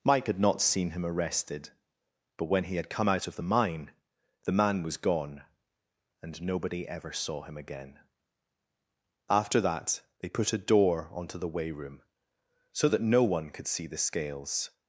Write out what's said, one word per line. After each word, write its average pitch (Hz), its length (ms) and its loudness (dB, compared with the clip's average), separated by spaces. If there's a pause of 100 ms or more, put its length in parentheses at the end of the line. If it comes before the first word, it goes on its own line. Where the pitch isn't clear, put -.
Mike 135 260 4
had 95 120 0
not 101 220 4
seen 90 300 2
him 87 140 -4
arrested, 82 640 -2 (640)
but - 80 -2
when 90 200 4
he 90 120 -4
had 85 120 -2
come 107 200 2
out 95 180 2
of 87 100 -8
the - 80 -6
mine, 87 500 0 (540)
the 90 60 0
man 98 320 4
was 80 140 -4
gone, 73 460 -2 (800)
and 82 200 -10
nobody 90 460 -4
ever 82 260 -10
saw 76 300 -6
him 76 140 -12
again. 69 420 -12 (1300)
After 104 320 4
that 85 400 -2 (180)
they 90 100 -8
put - 240 -2
a 110 40 -2
door 92 560 4
onto 87 260 -8
the 87 80 -4
weigh 80 240 -4
room, 69 320 -10 (720)
so - 160 2
that 101 120 2
no 117 220 6
one 82 280 2
could - 160 -10
see 82 200 -6
the 78 100 -8
scales. 71 760 -4 (180)